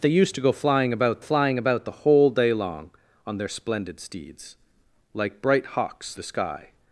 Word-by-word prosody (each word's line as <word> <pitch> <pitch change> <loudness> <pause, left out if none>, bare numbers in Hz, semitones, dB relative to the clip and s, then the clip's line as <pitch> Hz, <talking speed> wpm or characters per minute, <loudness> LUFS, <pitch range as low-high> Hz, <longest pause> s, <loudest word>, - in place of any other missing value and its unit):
They 150 - +4
used 185 +5 +3
to 135 - -6
go 135 -1 +4
flying 135 -1 +1
about 115 0 0
flying 140 -4 +1
about 120 -1 0
the - - -8
whole 145 -2 +5
day 120 -2 +2
long 90 -8 -6 0.4
on 105 -1 -6
their 100 -1 -5
splendid 100 -7 -7
steeds, - - -14 0.6
like 105 -1 -5
bright 135 0 +2
hawks - - -6
the - - -12
sky. - - -7
125 Hz, 180 wpm, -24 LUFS, 105-140 Hz, 0.6 s, whole